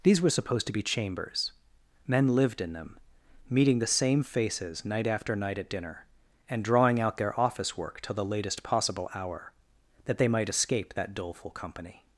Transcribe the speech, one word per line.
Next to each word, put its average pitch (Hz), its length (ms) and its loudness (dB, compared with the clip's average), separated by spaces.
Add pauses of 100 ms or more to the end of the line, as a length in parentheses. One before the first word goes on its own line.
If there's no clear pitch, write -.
These 185 180 6
were 175 80 6
supposed - 380 0
to 110 60 -6
be 107 80 -2
chambers. 92 680 -4 (560)
Men 131 280 4
lived 127 260 2
in 85 120 -4
them, 80 240 -12 (520)
meeting 131 300 4
the 113 80 0
same 139 360 2
faces 98 640 -4
night 107 220 -2
after 110 280 -2
night 98 220 -2
at 95 120 -8
dinner, 85 360 -8 (440)
and 117 140 -2
drawing 120 360 6
out 110 180 0
their 104 220 -2
office 117 380 0
work 82 240 -8
till - 140 -6
the 101 100 -2
latest 101 380 -4
possible 104 500 -2
hour, 92 400 -8 (520)
that 120 120 -2
they 127 100 4
might 113 220 2
escape - 440 -2
that 98 200 -4
doleful 87 380 -8
company. - 540 -14 (120)